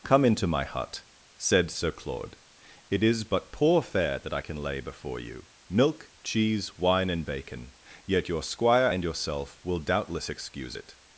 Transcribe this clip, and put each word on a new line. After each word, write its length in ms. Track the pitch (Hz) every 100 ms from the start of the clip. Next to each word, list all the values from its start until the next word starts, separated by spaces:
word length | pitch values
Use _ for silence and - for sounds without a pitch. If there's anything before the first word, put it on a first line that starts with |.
"Come 220 | - 139
into 220 | 131 107 90
my 160 | 73
hut," 400 | 67 65 55 - - _ _ -
said 320 | - 95 87
Sir 220 | - 82
Claude. 460 | - 73 62 50 - _ - - - -
"It 140 | 98
is 200 | 110 117
but 280 | 107 92 -
poor 320 | - 151 175
fare 340 | - 98 80 67
that 140 | 78
I 80 | 73
can 180 | - 78
lay 220 | 71 69
before 400 | 65 - 73 62
you 280 | 57 57 - - -
milk, 420 | 95 147 156 - -
cheese, 560 | - 113 110 107 90 -
wine, 320 | 90 92 92
and 140 | 85
bacon 480 | 76 69 - 64 62 - - - -
yet 220 | 92 -
your 140 | 80
squire 460 | 78 - 117 123 127
and 160 | 92
yourself 560 | 85 78 - 73 71 -
will 140 | 90 87
doubtless 500 | 76 92 101 82 -
excuse 480 | 73 - 71 64
it. 220 | - - - -